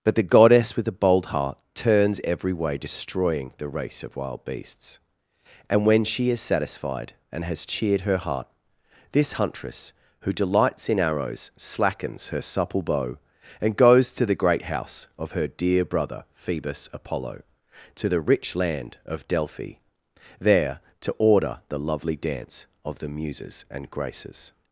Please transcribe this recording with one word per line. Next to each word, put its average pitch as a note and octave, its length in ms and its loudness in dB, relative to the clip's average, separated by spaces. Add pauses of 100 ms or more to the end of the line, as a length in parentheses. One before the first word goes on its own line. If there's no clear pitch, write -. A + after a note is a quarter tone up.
But - 120 2
the A2 80 2
goddess A2+ 520 8
with A2+ 120 -2
a G2+ 100 -6
bold F#2 300 4
heart C#2 320 -4 (160)
turns G#2 480 2
every F2 300 -2
way D#2+ 240 -2
destroying D2+ 800 -2
the D2 80 -6
race C#2 360 -8
of - 140 -12
wild C2+ 300 -8
beasts: - 540 -12 (720)
and G#2 160 2
when A2 200 6
she B2 240 0
is A#2+ 100 0
satisfied C#2 720 -4 (200)
and E2 100 -6
has E2+ 220 -4
cheered G2+ 360 0
her G2 140 0
heart, C#2+ 320 -4 (640)
this D3 220 2
huntress - 580 -4 (300)
who G2 100 -2
delights G2+ 560 2
in G#2+ 120 2
arrows D2 580 -2
slackens - 720 -2
her D2 120 -4
supple F#2 400 -2
bow C#2+ 360 -2 (420)
and G#2+ 160 0
goes B2 380 8
to B2 120 0
the F#2+ 140 0
great F2 240 2
house - 440 -6 (100)
of D#2+ 160 -8
her D#2+ 160 -2
dear F2+ 360 0
brother D2 480 -4
Phoebus D2 600 -6
Apollo, A#1+ 500 -8 (540)
to G#2+ 120 -2
the F2 120 2
rich F#2+ 340 0
land D#2 500 -4
of D#2 220 -8
Delphi, D2+ 480 -4 (640)
there E2+ 400 2 (220)
to - 180 -4
order G2 400 4 (120)
the D2 80 -4
lovely D#2 380 -4
dance C#2+ 520 -8 (160)
of D2 160 -8
the D2+ 80 -8
Muses D2 600 -8
and C#2 220 -12
Graces. - 640 -8 (200)